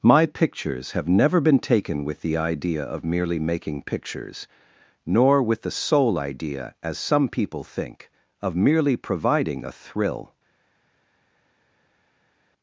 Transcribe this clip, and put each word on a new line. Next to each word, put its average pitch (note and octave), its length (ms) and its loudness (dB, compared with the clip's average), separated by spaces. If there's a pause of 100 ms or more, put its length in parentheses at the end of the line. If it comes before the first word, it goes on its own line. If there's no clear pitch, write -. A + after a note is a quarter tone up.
My C#3 220 8
pictures D#2 680 -4
have D#2+ 180 -2
never C#3+ 320 4
been C#3+ 180 4
taken E2 460 0
with D2+ 160 -6
the D#2+ 160 -2
idea D#2+ 480 -2
of C2 180 -8
merely F2 340 0
making D#2+ 460 -4
pictures, - 640 -10 (580)
nor C3 380 4
with A2 200 0
the F2 80 -4
sole C3 460 2
idea, C#2 680 -6
as D#2+ 160 -6
some D3 320 0
people F2+ 340 -4
think, - 460 -10 (320)
of F#2 120 -2
merely C#3 440 2
providing F2 680 -2
a C2 80 -10
"thrill." C#2+ 600 -6 (2250)